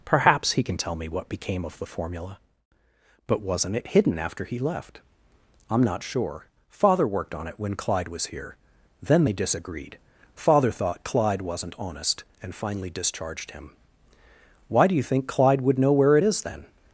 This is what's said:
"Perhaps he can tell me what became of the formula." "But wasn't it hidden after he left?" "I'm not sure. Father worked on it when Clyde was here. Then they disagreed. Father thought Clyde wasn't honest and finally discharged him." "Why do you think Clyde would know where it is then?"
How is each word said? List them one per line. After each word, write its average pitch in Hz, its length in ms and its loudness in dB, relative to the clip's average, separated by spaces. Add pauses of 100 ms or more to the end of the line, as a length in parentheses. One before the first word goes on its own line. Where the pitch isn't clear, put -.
"Perhaps 156 480 2
he 127 100 0
can 90 140 -4
tell 85 180 -6
me 80 120 -8
what 87 220 -8
became 92 340 -6
of 78 140 -10
the - 80 -8
formula." 87 540 -8 (880)
"But - 140 2
wasn't 95 340 -2
it - 180 -6
hidden 143 240 6
after 82 280 -6
he 120 120 -8
left?" 143 440 -8 (680)
"I'm 117 140 2
not 92 180 0
sure. 80 460 -6 (220)
Father 180 380 4
worked 98 280 -4
on 80 120 -8
it - 120 -12
when 101 160 -4
Clyde 92 320 -2
was 82 200 -8
here. - 300 -12 (440)
Then 160 220 4
they 113 100 2
disagreed. 87 680 -6 (360)
Father 147 360 4
thought 90 320 -4
Clyde 107 380 0
wasn't 87 360 -8
honest - 460 -6 (180)
and 92 140 -12
finally 101 360 -6
discharged 80 600 -8
him." 73 240 -16 (920)
"Why 127 180 6
do 185 80 2
you 135 80 2
think 131 260 0
Clyde 135 340 4
would 131 180 2
know 139 120 4
where 143 240 6
it 151 80 6
is 202 220 0
then?" - 240 -12 (260)